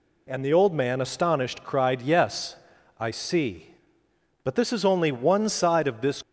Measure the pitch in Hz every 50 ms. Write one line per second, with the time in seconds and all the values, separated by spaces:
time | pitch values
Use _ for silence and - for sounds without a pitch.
0 | _ _ _ _ _ - 131 131 135 139 151 180 196 202 160 147 127 123 127 135
1 | 127 - - - 180 175 160 143 127 120 - - - - - 139 131 127 131 127
2 | 120 139 160 175 143 107 - - - - - - - _ - _ _ _ _ _
3 | 110 117 113 - - - 185 170 147 113 90 82 - - - _ _ _ _ _
4 | _ _ _ _ _ _ _ _ _ 131 127 - 240 - 254 202 190 196 190 180
5 | 165 156 135 117 123 160 190 208 214 214 - - 180 170 170 165 151 139 117 107
6 | 127 143 135 - - _